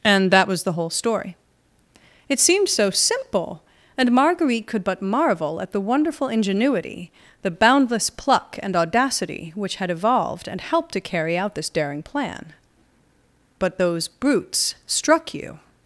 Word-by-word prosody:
And 195 -3 +5
that 190 -1 +6
was 185 -4 -2
the 190 - -2
whole 165 0 -4
story. 195 +2 -2 0.9
It 275 -3 0
seemed 370 +5 +6
so 210 - +3
simple! 470 - 0 0.4
and 255 -2 +3
Marguerite 270 -4 +2
could 220 -2 -4
but 190 0 -4
marvel 195 - -1
at 185 - -9
the 205 - -1
wonderful 275 +6 -1
ingenuity, 205 - -1 0.3
the 195 - -2
boundless 230 +4 +4
pluck 265 - -1
and 190 - -5
audacity 175 - 0
which 195 -2 -5
had 185 -2 -5
evolved 220 +9 -1
and - - -9
helped 330 -2 -2
to 195 - -3
carry 165 0 -2
out 200 +2 -3
this 155 0 -5
daring 150 -2 -4
plan. 285 - -8 1.1
"But 185 0 -3
those 170 -2 0
brutes 265 +12 0
struck 320 +2 +2
you!" - - -12
205 Hz, 150 wpm, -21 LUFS, 180-270 Hz, 1.1 s, that